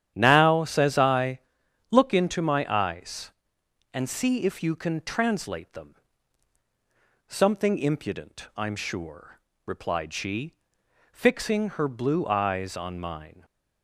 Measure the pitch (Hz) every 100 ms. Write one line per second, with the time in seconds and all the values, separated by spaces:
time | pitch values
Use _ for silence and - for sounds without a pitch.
0 | _ 95 120 147 160 160 160 - 143 139
1 | 135 131 131 131 _ _ _ _ _ 233
2 | 262 190 175 - 160 143 - 104 92 85
3 | - - - _ _ _ _ _ _ 131
4 | 127 - 254 247 185 - 165 160 175 160
5 | - - 233 208 - 87 82 - 73 _
6 | _ _ _ _ _ _ _ _ _ _
7 | _ _ _ - 202 214 208 202 143 151
8 | - 82 76 - - - 107 104 - 98
9 | 80 73 - - _ _ - 92 - 85
10 | 80 - 98 104 156 _ _ _ _ _
11 | _ - 247 247 - 214 208 - 143 117
12 | 123 165 - 101 101 95 95 90 87 90
13 | 87 80 78 - _ _ _ _